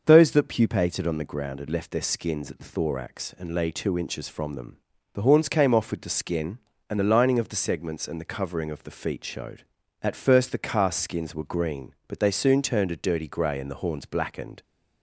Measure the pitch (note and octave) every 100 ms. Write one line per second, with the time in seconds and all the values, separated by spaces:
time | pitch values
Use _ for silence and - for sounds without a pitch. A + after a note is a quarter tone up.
0 | - D#3+ E3 D3 C#3+ - A2+ G#2 F2+ -
1 | E2+ D#2 D2 C#2+ C#2 C#2 C#2 E2 - E2
2 | - - E2+ D2+ C#2 - - - D#2+ C2+
3 | A#1+ - - - F2+ F2 E2+ - G2+ F2
4 | E2 - D2 - D2+ C#2 A1+ - _ _
5 | _ - A2+ D3+ D#3 E3 C#3 A#2 - -
6 | - - - E2 D#2 A#2 _ _ _ G#2
7 | G2+ A2 B2+ B2 A2 G2 - E2+ E2 D#2
8 | - E2 D#2 - F#2 F2 D#2 D2+ - -
9 | E2 D2 - - A1+ G#1+ _ _ _ _
10 | A2 - - B2+ B2+ A2+ - A2 F#2+ -
11 | - F2 D#2+ D#2 D2+ F2 E2+ C#2 B1 _
12 | _ E2 G#2 - C3+ C3+ C3+ A2+ F#2+ E2+
13 | G2 E2+ D2+ - D#2 C#2 C#2 C#2 F2+ D2
14 | - E2 D#2 - A1 G#1+ _ _ _ _